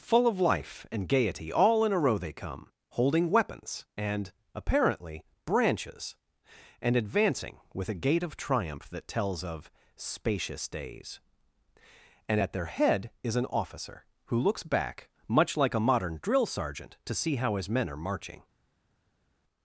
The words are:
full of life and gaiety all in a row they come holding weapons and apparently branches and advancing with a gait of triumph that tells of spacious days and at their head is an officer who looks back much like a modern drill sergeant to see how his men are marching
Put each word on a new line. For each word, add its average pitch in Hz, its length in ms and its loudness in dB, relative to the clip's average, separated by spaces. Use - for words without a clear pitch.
full 240 260 4
of 196 140 2
life 117 500 2
and 98 160 -2
gaiety 92 460 0
all 220 320 4
in 208 80 2
a 185 60 2
row 127 180 4
they 82 160 -4
come - 380 -10
holding 151 400 2
weapons - 560 -2
and 104 380 -2
apparently 101 720 0
branches 185 720 0
and 120 160 2
advancing 127 640 0
with 95 140 -2
a 107 60 -2
gait 135 280 2
of 165 140 -6
triumph 85 540 -2
that 85 180 -8
tells 98 340 -2
of 82 300 -8
spacious - 720 -4
days 62 540 -10
and 107 140 2
at 95 140 0
their 87 120 -2
head 113 460 0
is 113 140 -2
an 123 100 2
officer - 600 -4
who 117 140 0
looks 185 240 0
back 80 460 -4
much 151 280 2
like 131 200 2
a 110 100 2
modern 95 340 2
drill 247 280 0
sergeant 73 580 -8
to 120 80 -4
see 151 220 -2
how 120 180 0
his 95 160 -2
men 117 180 0
are 73 160 -6
marching - 380 -6